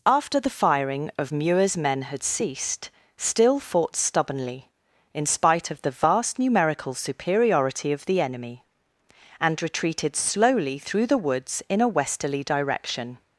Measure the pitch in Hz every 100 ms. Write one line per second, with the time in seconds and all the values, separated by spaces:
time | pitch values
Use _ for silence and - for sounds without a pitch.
0 | - 269 - 285 262 - 185 143 135 139
1 | 151 - 139 151 160 180 196 185 147 135
2 | 131 139 - - 202 135 - - - _
3 | _ _ - - 233 277 - 175 160 -
4 | - 165 151 139 127 127 - _ _ _
5 | _ 151 151 - 170 170 - 151 143 127
6 | 156 202 233 - 254 220 160 147 135 127
7 | - - - 202 233 160 135 - 147 143
8 | - 185 139 123 120 120 _ _ _ _
9 | _ _ - - 160 160 165 - 165 160
10 | 151 - - 196 233 254 139 135 - 202
11 | 240 277 151 127 - - - 196 240 160
12 | 135 - 147 139 139 143 139 127 - -
13 | 120 123 _